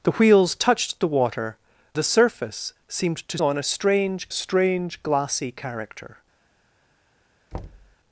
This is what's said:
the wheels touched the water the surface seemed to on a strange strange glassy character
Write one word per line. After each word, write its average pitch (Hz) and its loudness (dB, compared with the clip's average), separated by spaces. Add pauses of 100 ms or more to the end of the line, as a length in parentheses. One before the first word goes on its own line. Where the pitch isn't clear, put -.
the 170 2
wheels 202 6
touched - 0
the 185 0
water 120 -2 (380)
the 151 -2
surface - 0 (140)
seemed - -4
to 160 -8
on 143 2
a 143 -4
strange 196 -2
strange 185 -2
glassy 139 -2
character - -12 (1900)